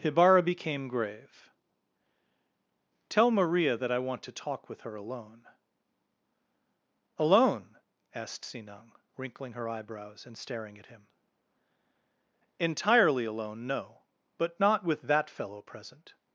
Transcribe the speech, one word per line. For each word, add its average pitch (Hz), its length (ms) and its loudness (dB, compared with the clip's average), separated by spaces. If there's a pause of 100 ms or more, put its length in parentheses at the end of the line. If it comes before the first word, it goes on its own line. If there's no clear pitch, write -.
Ibarra 175 380 6
became 156 460 -4
grave. 113 640 -6 (1600)
"Tell 233 220 4
Maria 170 480 2
that 120 160 -2
I 123 60 0
want 127 240 -4
to - 100 -14
talk - 380 -10
with 113 100 -12
her 107 160 -10
alone." 110 500 -12 (1700)
"Alone?" 156 580 4 (380)
asked - 320 -10
Sinang, 107 480 -16 (240)
wrinkling 127 380 -10
her 117 160 -4
eyebrows 104 560 -10
and 117 100 -16
staring 107 420 -8
at 101 100 -20
him. 117 200 -20 (1500)
"Entirely 170 640 2
alone, 110 420 -6
no, 127 360 -6 (340)
but 170 240 -4
not 202 240 4
with 160 180 0
that 147 280 0
fellow 104 320 -10
present." - 520 -18 (200)